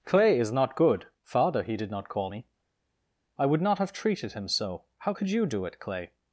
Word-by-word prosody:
"Clay 205 - +6
is 115 -2 +1
not 130 -1 +1
good, - - +4 0.2
father - - +2
he 110 -1 -4
did 110 -1 -6
not 100 -1 -7
call 95 -2 -3
me. 105 +4 -12 0.9
I 140 - +1
would 155 +4 +3
not 200 +1 +3
have 195 -1 0
treated 205 - -2
him 105 -3 -8
so. 90 -1 -1
How 205 - -1
could 200 -1 -3
you 220 0 +2
do 100 - -3
it, - - -9
Clay?" 90 -4 -7
120 Hz, 220 wpm, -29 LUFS, -, 0.9 s, Clay